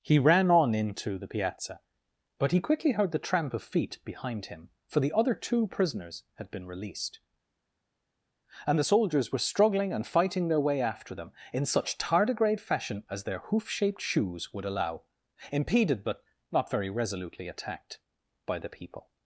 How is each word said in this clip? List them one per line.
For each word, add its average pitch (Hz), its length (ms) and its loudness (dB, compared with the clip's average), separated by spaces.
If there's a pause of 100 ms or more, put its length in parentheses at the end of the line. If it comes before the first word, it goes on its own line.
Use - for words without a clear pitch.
He 151 180 4
ran 175 300 6
on 160 240 6
into 107 460 0
the 98 80 -6
piazza, 95 540 -4 (580)
but 139 140 2
he 180 100 4
quickly 302 300 2
heard 196 200 2
the 175 60 -2
tramp 156 360 -2
of - 120 -4
feet - 400 -2
behind 113 420 -6
him, 85 240 -14 (160)
for - 140 0
the 139 120 0
other 233 220 2
two 233 340 0
prisoners 95 540 -2 (140)
had - 160 -12
been 90 160 -6
released, 92 520 -8 (1500)
and 156 100 2
the 147 60 2
soldiers 156 500 2
were 131 80 -2
struggling 196 540 2
and 110 140 -4
fighting 185 400 0
their 156 140 4
way 143 200 0
after 113 320 -4
them, 117 200 -10 (200)
in 139 140 0
such - 320 -2
tardigrade 214 640 2
fashion 110 500 -4
as 101 140 -6
their 95 140 -4
hoof - 300 -2
shaped - 320 -2
shoes 90 540 -2
would 98 100 -6
allow, 90 380 -2 (480)
impeded, 147 520 2
but 107 200 -4 (280)
not 143 200 0
very 101 180 0
resolutely 98 580 -6
attacked, - 520 -12 (480)
by 90 100 0
the - 120 -6
people. - 400 -14 (160)